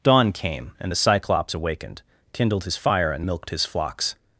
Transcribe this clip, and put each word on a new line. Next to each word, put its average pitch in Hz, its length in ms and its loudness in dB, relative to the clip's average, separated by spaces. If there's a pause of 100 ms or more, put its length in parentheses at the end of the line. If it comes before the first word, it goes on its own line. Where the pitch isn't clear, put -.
'Dawn 131 280 6
came, 71 480 -8
and 92 120 -6
the 87 60 -4
Cyclops 95 580 2
awakened, 80 480 -6 (300)
kindled 104 320 0
his 87 140 -6
fire 90 340 2
and 78 160 -4
milked 90 260 -4
his 82 140 -2
flocks. - 520 -6 (240)